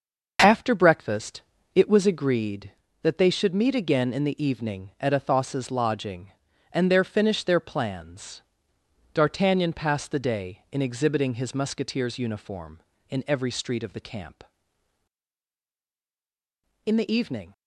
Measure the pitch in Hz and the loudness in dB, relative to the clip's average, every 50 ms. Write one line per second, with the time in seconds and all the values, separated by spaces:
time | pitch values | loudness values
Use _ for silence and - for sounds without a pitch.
0 | _ _ _ _ _ _ _ - - 196 220 - - - 240 175 180 170 156 - | _ _ _ _ _ _ _ 6 6 6 6 4 2 -2 2 6 6 6 6 6
1 | - - 107 107 - - _ - _ _ _ _ _ _ _ 180 190 - 208 208 | -2 -6 -6 -4 -6 -10 _ -18 _ _ _ _ _ _ _ 4 4 6 4 4
2 | 175 208 180 147 143 135 127 113 110 104 101 101 - 101 _ _ _ _ _ _ | 4 4 0 0 0 0 0 0 0 -4 -6 -8 -12 -18 _ _ _ _ _ _
3 | - 160 156 - 190 185 175 - - 196 160 196 233 262 277 262 180 151 143 127 | -2 -2 2 4 2 2 2 2 0 0 2 2 0 2 0 0 0 2 2 2
4 | 123 127 113 139 147 147 139 - 151 143 127 117 117 110 101 95 95 98 _ _ | 2 0 -2 -2 -2 -2 -2 -2 -2 -2 -2 -2 -4 -6 -6 -8 -12 -16 _ _
5 | 143 139 139 139 - - 139 131 123 - - 139 120 - 131 123 120 113 110 104 | -2 0 0 0 0 2 0 0 0 -2 -6 -8 -6 -4 -2 -2 0 0 -2 -4
6 | - 104 92 87 92 95 _ _ _ _ _ _ _ _ - 165 180 185 185 185 | -6 -10 -10 -10 -16 -20 _ _ _ _ _ _ _ _ -2 0 2 4 4 4
7 | 185 - - 214 208 214 214 - - - 180 165 - - - 151 120 104 95 87 | 2 2 0 0 2 2 0 -2 0 2 0 0 0 -2 -4 -4 -4 -4 -6 -8
8 | 80 82 85 98 - - - - _ _ _ _ _ _ _ _ _ _ _ _ | -12 -14 -16 -16 -16 -16 -18 -20 _ _ _ _ _ _ _ _ _ _ _ _
9 | _ _ _ 160 151 147 - - 196 190 190 185 175 170 160 - 160 156 147 139 | _ _ _ 0 0 0 2 0 2 2 4 2 0 0 -2 -4 -2 -2 -2 -2
10 | - - - 143 120 131 113 104 95 90 95 _ _ _ - 139 139 127 120 117 | -4 -4 -6 -2 -2 -2 -2 -2 -6 -10 -12 _ _ _ -4 -4 -4 -4 -2 0
11 | 143 156 147 143 139 131 120 110 131 120 - 135 139 135 - - 135 - - 135 | 0 0 2 2 0 0 -2 -4 -6 -6 -4 -4 -4 -4 -6 -8 -8 -6 -4 -4
12 | 123 120 - - 123 113 107 101 - - 101 90 80 78 78 82 _ _ _ _ | -4 -4 -4 -4 -4 -4 -6 -8 -10 -12 -12 -12 -12 -14 -18 -20 _ _ _ _
13 | _ _ 143 135 - - 147 127 131 127 - - - - 123 113 113 98 - 113 | _ _ -6 -6 -2 -2 -2 -2 -2 -4 -4 -6 -6 -4 -6 -6 -6 -8 -10 -14
14 | _ - - 107 85 69 - _ - _ _ _ _ _ _ _ _ _ _ _ | _ -10 -12 -12 -12 -12 -18 _ -20 _ _ _ _ _ _ _ _ _ _ _
15 | _ _ _ _ _ _ _ _ _ _ _ _ _ _ _ _ _ _ _ _ | _ _ _ _ _ _ _ _ _ _ _ _ _ _ _ _ _ _ _ _
16 | _ _ _ _ _ _ _ _ _ _ _ _ _ _ _ _ _ 214 214 226 | _ _ _ _ _ _ _ _ _ _ _ _ _ _ _ _ _ 0 0 0
17 | 214 - 214 233 226 - 139 107 87 87 98 _ _ | 0 0 0 -2 -2 -2 -6 -10 -10 -12 -20 _ _